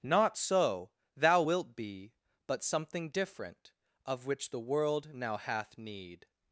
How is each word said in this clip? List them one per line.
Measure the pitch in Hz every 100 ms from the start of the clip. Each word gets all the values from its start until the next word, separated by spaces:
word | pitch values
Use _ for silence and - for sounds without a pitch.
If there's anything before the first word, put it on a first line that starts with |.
Not | 127 180 220 -
so; | - 190 147 92 90 _ _
thou | - 156 175
wilt | 156 180 120
be; | 117 107 98 101 _ _ _ -
but | 135
something | - 160 151 175 165
different, | 190 190 - 90 - - _ _ _ -
of | 127 127
which | 135 -
the | 127
World | 117 147 151 151 151
now | 131 120 107
hath | - 110 107 -
need. | 110 101 90 87 - _ _